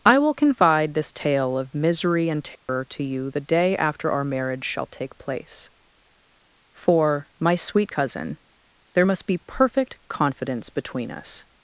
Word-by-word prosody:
I 240 - +9
will 300 +2 +4
confide 175 - +4
this 155 -1 -2
tale 135 -3 0
of 130 +2 -7
misery 165 +2 +2
and 150 -2 -2
terror 130 -1 -5
to 145 - -7
you 135 -1 -4
the 145 +2 -4
day 170 +6 +2
after 150 -1 0
our 140 - 0
marriage 130 -1 -3
shall - - -3
take - - -10
place; - - -9 1.0
for, 155 -4 +2
my 170 +2 +3
sweet 205 +4 0
cousin, 140 -4 -3 0.6
there 180 +1 +5
must 195 0 +1
be 190 -3 0
perfect 265 +7 0
confidence 130 -5 -2
between - - -6
us. - - -10
155 Hz, 155 wpm, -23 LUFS, 140-180 Hz, 1.0 s, I